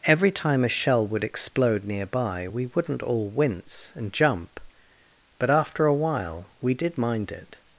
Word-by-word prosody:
Every 180 +6 +6
time 150 -9 +1
a 120 - +2
shell 120 -2 +3
would 110 0 -3
explode 110 -1 +1
nearby 100 -1 -3
we 120 +7 -4
wouldn't 150 +1 -2
all 110 -4 -1
wince 130 -5 -2
and 105 -3 -7
jump, 135 - +1 0.8
but 125 - +1
after 155 +1 +3
a 145 - +5
while 100 - -2
we 125 +1 +2
did 170 +3 -3
mind 115 -4 -1
it. - - -14
125 Hz, 160 wpm, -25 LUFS, 105-150 Hz, 0.8 s, Every